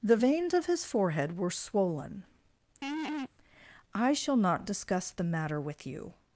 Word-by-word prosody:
The 230 +2 +7
veins 305 +10 +3
of 355 -2 +3
his 350 0 +1
forehead 170 - 0
were 180 -2 -1
swollen. 190 +1 -2 1.7
"I 255 +5 +3
shall 285 -2 +2
not 180 -7 +3
discuss 190 -3 -2
the 185 - -5
matter 155 -3 -1
with 150 +1 -9
you. 130 - -11
195 Hz, 140 wpm, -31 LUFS, 165-250 Hz, 1.7 s, The